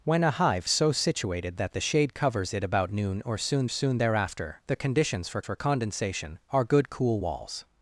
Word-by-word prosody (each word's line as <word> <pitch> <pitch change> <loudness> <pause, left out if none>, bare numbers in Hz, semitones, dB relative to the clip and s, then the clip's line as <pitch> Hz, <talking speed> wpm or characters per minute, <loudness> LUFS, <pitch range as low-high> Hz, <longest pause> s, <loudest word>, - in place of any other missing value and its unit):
When 165 +2 +3
a 160 - +5
hive 145 - +1
so 155 +10 +5
situated 90 - -1
that 95 -1 -3
the - - -4
shade 150 -4 +2
covers 110 -10 -1
it 100 - -2
about 95 -1 0
noon 100 -1 -3
or 110 -3 -3
soon 135 +5 0
soon 130 +1 0
thereafter, 110 -5 -1
the - - -1
conditions 135 - 0
for - - -5
for - - -7
condensation 100 - -2
are 135 -1 +4
good, 145 +4 +3
cool 115 -5 0
walls. 85 -4 -6
115 Hz, 190 wpm, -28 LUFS, 95-145 Hz, -, a